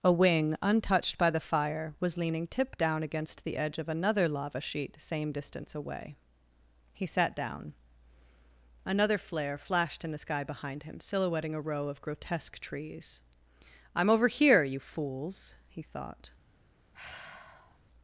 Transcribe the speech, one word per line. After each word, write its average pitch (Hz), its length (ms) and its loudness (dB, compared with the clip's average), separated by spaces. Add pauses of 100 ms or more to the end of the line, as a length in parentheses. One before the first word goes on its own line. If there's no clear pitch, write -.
A 185 80 8
wing, 165 520 6
untouched 202 560 2
by 170 100 6
the 160 100 0
fire, 156 600 -2
was 175 180 -2
leaning 165 300 0
tip - 280 -2
down 160 280 2
against 156 400 -6
the - 120 -4
edge 151 220 -2
of 156 100 -4
another 180 400 2
lava 147 320 -2
sheet - 400 -6
same 151 320 -4
distance - 440 -8
away. 147 420 -8 (760)
He - 140 -6
sat - 300 0
down. 139 380 -6 (1080)
Another 202 360 2
flare 143 400 -4
flashed 175 440 0
in 160 80 -4
the 151 60 -4
sky 147 300 -4
behind 143 400 -8
him - 160 -12
silhouetting 165 520 0
a 156 80 -4
row 147 280 -2
of 143 120 -8
grotesque - 600 -6
trees. 156 600 -10 (720)
I'm 180 160 4
over 220 200 6
here, 247 340 8
you 135 160 0
fools, 143 760 -6 (100)
he - 160 -12
thought. - 480 -10 (1700)